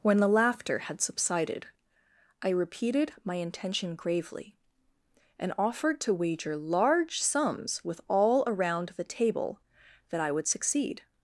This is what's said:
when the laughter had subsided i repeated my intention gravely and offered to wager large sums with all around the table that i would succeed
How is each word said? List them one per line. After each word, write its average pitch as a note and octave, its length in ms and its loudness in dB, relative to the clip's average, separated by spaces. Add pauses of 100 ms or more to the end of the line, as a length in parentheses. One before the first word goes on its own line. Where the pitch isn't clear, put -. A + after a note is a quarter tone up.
when G#3 160 6
the G3+ 100 6
laughter A3+ 520 2
had - 200 -8
subsided - 680 -2 (760)
i F#3+ 80 0
repeated A#3 640 0 (100)
my F3+ 120 -4
intention F3 600 -4
gravely - 600 -4 (840)
and - 220 -4
offered D4+ 420 0
to G#3+ 120 2
wager E3 420 -2
large G#3 680 2
sums - 640 -2
with E3+ 240 -6
all G#3+ 380 4
around F3 500 -2
the F3 80 -6
table - 560 -2 (480)
that E3 120 -4
i D3+ 120 0
would D3+ 160 -2
succeed - 540 -2 (220)